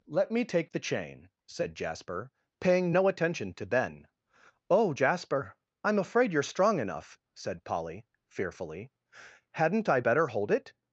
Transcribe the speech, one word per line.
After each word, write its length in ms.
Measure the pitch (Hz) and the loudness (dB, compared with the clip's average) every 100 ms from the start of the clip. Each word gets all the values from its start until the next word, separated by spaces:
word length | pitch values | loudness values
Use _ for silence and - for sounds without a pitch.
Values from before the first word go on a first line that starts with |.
| - | -4
"Let 240 | 160 190 | -2 0
me 140 | 226 | -2
take 260 | 247 175 160 | 0 -2 -2
the 80 | 165 | -6
chain," 500 | - 120 76 69 90 _ | -4 -4 -6 -14 -20 _
said 300 | _ - 92 | _ -8 -8
Jasper, 560 | 80 85 80 - 90 127 _ _ _ | -6 -8 -8 -8 -10 -10 _ _ _
paying 320 | 180 180 180 | 2 4 4
no 200 | 175 190 | 4 2
attention 420 | 185 170 170 98 - | 2 -2 -2 -8 -8
to 100 | 101 | -2
Ben. 420 | 120 101 73 - _ _ _ _ _ _ | 0 0 -8 -20 _ _ _ _ _ _
"Oh, 240 | 190 214 | 4 4
Jasper, 680 | 123 131 175 - 139 101 - _ _ | 2 2 2 -2 -4 -4 -16 _ _
I'm 140 | 202 214 | 0 0
afraid 360 | - 117 220 | 2 2 2
you're 100 | 151 | 2
strong 360 | 139 - 196 190 | -2 2 2 2
enough," 400 | 101 76 - - _ | -2 -6 -12 -20 _
said 320 | - 104 87 | -10 -8 -8
Polly, 400 | - 92 82 90 _ _ _ | -4 -4 -4 -10 _ _ _
fearfully. 600 | - 92 - 82 80 123 _ _ - - - _ | -6 -6 -6 -10 -10 -14 _ _ -20 -20 -20 _
"Hadn't 360 | - 160 214 190 | 0 0 2 2
I 120 | 135 | 2
better 280 | 120 127 156 | 4 2 2
hold 240 | 107 104 | -2 -2
it?" 240 | 233 - _ _ | -2 -4 _ _